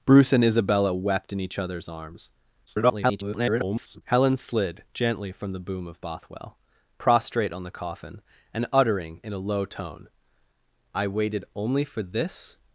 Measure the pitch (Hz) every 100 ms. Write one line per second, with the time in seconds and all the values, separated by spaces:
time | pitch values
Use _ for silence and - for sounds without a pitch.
0 | - 139 139 127 117 110 101 101 98 92
1 | 98 95 - 98 92 - 92 87 85 80
2 | 80 85 - _ _ _ - - 123 107
3 | 113 101 101 101 120 - 95 110 - -
4 | - 123 135 131 - 117 95 85 _ -
5 | 120 95 98 90 98 92 90 92 87 82
6 | 85 82 - - - _ _ _ _ _
7 | - 117 - 120 101 90 90 - 87 85
8 | 82 104 _ _ _ 113 117 135 123 101
9 | 82 82 107 98 98 101 98 - 87 -
10 | - _ _ _ _ _ _ _ _ 95
11 | 101 101 107 104 92 104 110 135 147 -
12 | 92 107 170 - - - _